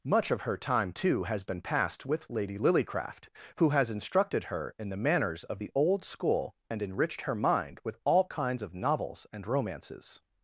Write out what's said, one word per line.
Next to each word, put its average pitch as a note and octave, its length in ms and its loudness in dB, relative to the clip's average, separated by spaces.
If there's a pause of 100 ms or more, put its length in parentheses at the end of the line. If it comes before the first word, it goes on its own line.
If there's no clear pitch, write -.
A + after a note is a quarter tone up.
Much G3 280 2
of A2+ 100 2
her G2+ 160 -2
time, A2 340 0
too, A#2+ 340 2
has G2+ 180 -2
been F#2 180 -4
passed A#2 440 -2
with C#3+ 260 -2
Lady G2+ 260 -2
Lillycraft, A#2 720 0 (280)
who D#3 140 6
has C3+ 200 2
instructed B2 540 0
her D#2+ 340 -6
in G2+ 120 -4
the G2 120 -4
manners B2 400 0
of G#2 180 -6
the G2+ 160 -6
old F3 300 2
school, G2 500 0 (160)
and G#2+ 140 -2
enriched G2+ 380 -2
her B2+ 140 -4
mind G#2+ 500 0
with G#2+ 180 -4
all F3+ 240 4
kinds B2+ 340 -2
of F2 140 -6
novels A2 560 -2
and G2 160 -8
romances. G#2 760 -4 (240)